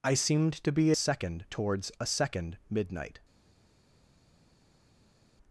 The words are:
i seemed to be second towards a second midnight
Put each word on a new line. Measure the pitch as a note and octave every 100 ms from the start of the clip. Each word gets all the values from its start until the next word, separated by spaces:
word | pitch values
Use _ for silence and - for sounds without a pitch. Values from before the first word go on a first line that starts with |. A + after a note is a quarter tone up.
i | C3
seemed | C3+ - D3+ D#3+
to | D3+ D#3+
be | D3 D#3+
second | D3+ - C#3 F2+ E2 -
towards | - G#2 G2 - -
a | A#2+
second | - C#3 F#2+ E2+ F2 -
midnight | G#2+ F#2 F2 B1+ - _ _ _ _ _ _ _ _ _ _ _ _ _ _ _ _ _ _ _ _ _ _ _